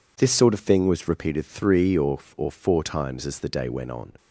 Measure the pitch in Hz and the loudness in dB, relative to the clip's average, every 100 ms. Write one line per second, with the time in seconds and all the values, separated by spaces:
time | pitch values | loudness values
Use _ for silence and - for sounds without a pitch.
0 | _ - 131 - 120 104 - 98 95 85 | _ 0 0 6 4 4 2 4 4 0
1 | - 80 82 76 - - 107 90 92 90 | -2 -4 -2 -4 -8 -4 2 4 4 2
2 | 71 69 - - 76 - - 85 78 80 | 0 -4 -10 -8 -8 -4 -2 0 -2 -6
3 | 67 64 71 - 73 71 62 64 62 60 | -6 -8 -10 -8 -6 -6 -6 -8 -8 -12
4 | 50 - _ | -14 -20 _